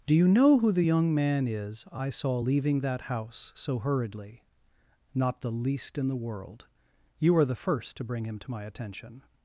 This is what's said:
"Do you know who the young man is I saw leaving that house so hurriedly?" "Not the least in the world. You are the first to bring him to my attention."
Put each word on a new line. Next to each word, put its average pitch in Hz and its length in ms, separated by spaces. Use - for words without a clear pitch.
"Do 151 100
you 175 120
know 262 320
who 220 120
the 180 120
young 165 320
man 143 320
is 107 460
I 135 180
saw 127 300
leaving 139 420
that 127 220
house 117 520
so 127 240
hurriedly?" 110 640
"Not 127 280
the 117 100
least 127 460
in 135 100
the 131 80
world. 110 500
You 170 180
are 156 80
the 123 100
first 127 440
to 131 80
bring 117 200
him 110 160
to - 100
my 110 140
attention." 113 600